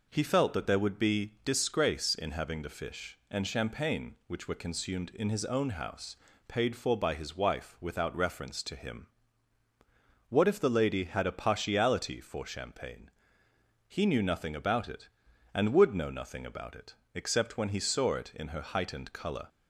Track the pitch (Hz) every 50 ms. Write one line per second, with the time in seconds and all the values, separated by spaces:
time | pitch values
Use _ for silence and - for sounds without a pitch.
0 | _ _ - 151 151 - - 185 147 - - 101 87 - 101 98 101 104 92 -
1 | 113 107 107 104 101 107 - _ _ 139 131 - - - - 160 151 120 80 67
2 | - - - - 80 76 73 82 80 76 80 78 73 71 - - 71 60 - -
3 | - - - _ _ _ - 101 98 - - 120 110 110 113 - 151 160 120 73
4 | 62 58 - _ _ _ 87 - - - 85 - - 85 82 - - - 92 90
5 | 90 - - - 110 104 110 104 - - 123 135 143 135 98 80 64 53 - -
6 | - - - _ - - _ _ _ - - 120 120 123 117 - - 131 120 104
7 | 95 82 78 76 80 73 80 90 101 98 78 64 - - - - 87 85 - 87
8 | 85 80 65 80 90 85 - - 69 64 - - - - - 67 - 64 58 58
9 | - _ _ _ _ _ _ _ _ _ _ _ _ _ _ _ _ _ _ _
10 | _ _ _ _ _ _ 117 139 180 208 202 - - 135 117 113 110 104 98 95
11 | 92 85 - 98 92 90 - - - 113 104 - - 107 101 101 110 127 120 95
12 | - - 65 57 - - - 73 65 - - - 62 60 - - - 64 58 52
13 | 58 - _ _ _ _ _ _ _ _ _ _ _ _ _ _ _ _ - 180
14 | 202 208 156 117 101 92 85 - - 80 76 73 69 98 113 120 107 - 65 -
15 | - - _ _ _ - - _ _ _ - 98 101 107 123 175 202 151 104 87
16 | 76 69 67 64 64 - - 64 64 62 57 - 60 60 - 62 - - - _
17 | _ _ _ 110 - - - 117 113 - - - 107 98 104 98 - - - 135
18 | 135 107 76 62 - - - - 78 76 78 78 69 - - 95 92 - - 69
19 | 64 - - - - 85 69 58 - - _ _ _